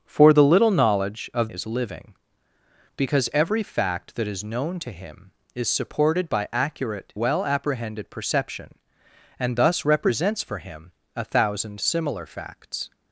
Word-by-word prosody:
For 150 +1 +8
the 150 -1 +8
little 190 +10 +6
knowledge 105 - +1
of 115 -2 -1
is 110 - -7
living, 115 -2 -6 0.8
because 135 -2 +1
every 185 +9 +2
fact 90 - -3
that 115 - -2
is 100 -2 -5
known 125 +12 -4
to 125 -8 -8
him 95 +1 -16 0.2
is 120 -2 -3
supported 160 +3 +1
by 105 0 -1
accurate 125 -6 -3
well 120 +3 +1
apprehended 130 -7 -3
perception, - - -3 0.6
and 125 -1 -2
thus 160 +8 +3
represents 155 - +2
for 100 - -7
him 80 +1 -14 0.2
a - - -4
thousand 105 0 0
similar 145 - -1
facts. 75 - -9
120 Hz, 140 wpm, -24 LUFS, 105-150 Hz, 0.8 s, For